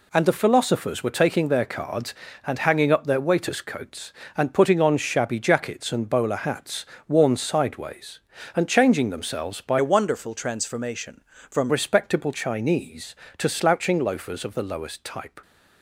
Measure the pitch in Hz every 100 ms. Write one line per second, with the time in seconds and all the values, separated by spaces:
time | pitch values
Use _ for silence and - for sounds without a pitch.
0 | _ 165 170 - 214 247 - 175 - -
1 | 123 - 165 - 151 135 107 - 76 107
2 | 123 - - - - 135 165 156 147 151
3 | 139 135 143 180 - - - - - -
4 | - - - - 143 - 185 175 156 147
5 | - 143 117 117 147 165 - - - 120
6 | 110 127 113 101 147 - - - - -
7 | - 151 143 120 - 156 131 - 76 -
8 | - - _ - - - 170 - 262 165
9 | 117 85 - 80 82 104 - 131 139 202
10 | 196 123 117 113 123 113 - 120 120 113
11 | - - _ - - - 127 143 - 202
12 | - 170 151 - 135 110 127 170 80 80
13 | - - - - 156 - 165 170 - 175
14 | 113 92 - 90 104 110 101 85 78 -
15 | - - - - _ _ _ _